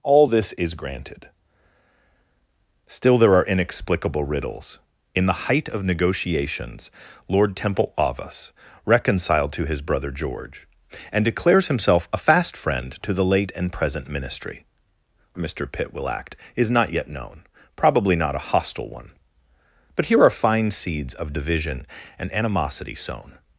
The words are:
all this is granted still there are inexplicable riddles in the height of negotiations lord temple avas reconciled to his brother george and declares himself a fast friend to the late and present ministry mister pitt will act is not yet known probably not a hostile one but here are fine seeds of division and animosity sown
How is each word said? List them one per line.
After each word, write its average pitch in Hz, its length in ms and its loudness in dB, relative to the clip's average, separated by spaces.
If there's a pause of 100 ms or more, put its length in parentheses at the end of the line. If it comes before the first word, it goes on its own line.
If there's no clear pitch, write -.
all 147 220 8
this 113 300 2
is 85 200 -2
granted 67 540 -12 (1600)
still 123 320 4
there 110 160 8
are 90 100 6
inexplicable 87 800 -2
riddles 67 560 -6 (340)
in 92 120 2
the - 200 -2
height 147 220 0
of 101 160 -6
negotiations 80 1040 -2 (380)
lord 98 260 2
temple 98 440 -2
avas - 540 -4 (340)
reconciled 87 680 2
to 82 140 -4
his 73 160 -4
brother 71 280 -2
george 64 560 -8 (460)
and 107 120 0
declares 180 440 4
himself 98 440 2
a 110 60 -4
fast 165 380 4
friend 64 360 -4 (100)
to 104 100 -4
the 92 120 0
late 95 300 2
and 90 180 -4
present 69 360 -4
ministry - 560 -8 (720)
mister 80 300 -6
pitt - 280 -8
will 67 140 -6
act 55 280 -8 (180)
is 113 160 2
not 113 220 0
yet 80 160 -4
known 65 360 -12 (320)
probably 143 400 4
not 76 200 0
a - 140 -8
hostile - 400 -2
one 55 240 -16 (840)
but - 100 0
here 226 160 6
are 139 80 10
fine 110 400 2
seeds 76 440 -2
of 78 180 -8
division 76 540 -4 (320)
and 95 160 -8
animosity 92 600 -2
sown - 440 -10 (200)